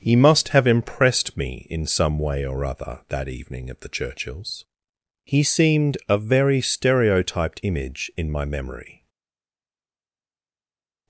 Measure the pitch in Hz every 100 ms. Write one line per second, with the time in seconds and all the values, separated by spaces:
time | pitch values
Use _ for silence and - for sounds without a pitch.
0 | 113 120 143 156 - 139 123 117 - -
1 | 131 - - - 65 64 - 80 76 -
2 | 78 76 76 69 67 67 69 64 - 60
3 | _ 69 67 64 - 64 64 64 - -
4 | 62 - - 71 107 - - _ _ _
5 | _ _ _ 143 147 - 160 151 147 135
6 | - 101 110 131 139 139 - - 131 131
7 | 110 92 90 95 80 - 101 78 65 69
8 | - - 80 73 71 71 65 62 - -
9 | _ _ _ _ _ _ _ _ _ _
10 | _ _ _ _ _ _ _ _ _ _